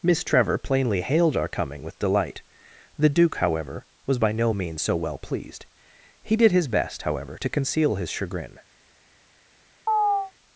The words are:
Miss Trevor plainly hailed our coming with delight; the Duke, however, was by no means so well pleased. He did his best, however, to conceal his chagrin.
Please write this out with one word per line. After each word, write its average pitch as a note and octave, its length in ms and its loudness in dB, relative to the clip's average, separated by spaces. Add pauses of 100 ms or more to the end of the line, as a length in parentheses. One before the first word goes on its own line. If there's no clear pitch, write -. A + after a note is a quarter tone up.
Miss E3+ 200 2
Trevor G#2 340 2
plainly B2 440 0
hailed D3+ 360 2
our D#2+ 100 0
coming D2 360 -4
with E2 160 -10
delight; F#2+ 420 0 (560)
the D3 120 4
Duke, E3 260 4
however, D#2+ 500 -2 (220)
was C3+ 100 0
by A2+ 140 2
no A2+ 200 0
means F2 320 -2
so G2+ 160 0
well D#2+ 220 -2
pleased. - 480 -8 (560)
He - 160 0
did G#3+ 140 6
his F3 160 2
best, G2+ 340 -2
however, C#2+ 380 -4
to - 120 -4
conceal C#3 460 0
his F#2 160 -4
chagrin. F2 480 -6 (2000)